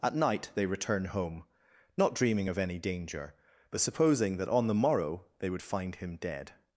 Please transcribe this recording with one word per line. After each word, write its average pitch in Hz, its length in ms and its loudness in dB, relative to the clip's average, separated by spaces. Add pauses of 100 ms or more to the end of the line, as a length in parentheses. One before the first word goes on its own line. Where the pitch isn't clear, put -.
At 123 120 0
night 139 400 2
they 101 100 2
return 95 400 -2
home, 85 400 -4 (520)
not 190 180 2
dreaming 107 340 2
of 90 100 -2
any 90 200 -2
danger, 82 560 -6 (360)
but 110 120 -4
supposing 117 560 4
that 92 100 -2
on 117 200 2
the 107 60 2
morrow 101 520 2 (140)
they 95 100 -2
would 90 120 -4
find 92 340 -4
him 87 200 -8
dead. 73 380 -8 (220)